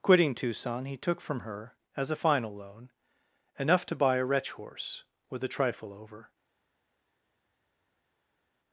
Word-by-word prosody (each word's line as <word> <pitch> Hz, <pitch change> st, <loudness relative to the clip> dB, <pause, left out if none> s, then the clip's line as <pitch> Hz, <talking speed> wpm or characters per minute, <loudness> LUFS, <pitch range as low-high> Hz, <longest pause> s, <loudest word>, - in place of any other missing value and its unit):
Quitting 175 Hz, -7 st, +8 dB
Tucson, 120 Hz, +1 st, -3 dB
he 135 Hz, 0 st, -6 dB
took 175 Hz, +6 st, -1 dB
from 140 Hz, -6 st, -4 dB
her, 110 Hz, +1 st, -10 dB, 0.2 s
as 135 Hz, +1 st, -2 dB
a 155 Hz, -, +1 dB
final 135 Hz, -10 st, +2 dB
loan, 100 Hz, +5 st, -15 dB, 0.7 s
enough 170 Hz, +6 st, +4 dB
to -, -, -4 dB
buy 130 Hz, -2 st, +4 dB
a 130 Hz, -, +2 dB
wretch 135 Hz, +1 st, +1 dB
horse, -, -, -8 dB, 0.3 s
with -, -, -7 dB
a -, -, +1 dB
trifle 110 Hz, -2 st, -2 dB
over. 110 Hz, +2 st, -16 dB
130 Hz, 140 wpm, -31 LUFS, 110-140 Hz, 0.7 s, Quitting